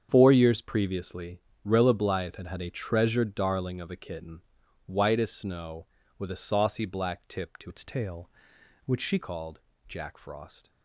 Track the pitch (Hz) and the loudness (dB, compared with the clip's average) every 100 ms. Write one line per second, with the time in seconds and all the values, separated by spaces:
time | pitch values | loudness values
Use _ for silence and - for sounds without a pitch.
0 | _ 131 131 131 120 117 - 110 98 92 | _ 8 10 8 6 4 -2 -2 -2 -4
1 | - 90 87 92 _ _ 101 113 127 107 | -8 -12 -12 -14 _ _ 2 4 6 4
2 | 101 95 90 - 87 90 87 - - 113 | 2 0 -2 -8 -10 -6 -8 -8 0 2
3 | 113 117 113 98 95 95 90 90 85 90 | 2 2 -2 0 0 0 -4 -8 -10 -12
4 | - 82 82 82 _ _ _ _ - 95 | -10 -12 -12 -16 _ _ _ _ -6 2
5 | 104 113 110 - 98 87 82 80 - _ | 2 2 0 -4 -8 -6 -8 -12 -16 _
6 | _ _ 95 90 - 101 107 - 104 95 | _ _ -8 -8 -2 2 2 0 -6 -4
7 | 92 85 _ - 85 - - - - 139 | -6 -6 _ -10 -10 -12 -16 -14 -10 -6
8 | 104 85 - _ _ _ _ _ - 127 | -6 -8 -16 _ _ _ _ _ -4 -2
9 | - 190 - 82 80 76 _ _ - 90 | 0 -2 -4 -8 -10 -14 _ _ -14 -10
10 | 76 - - 73 76 - - _ | -10 -12 -16 -14 -14 -20 -20 _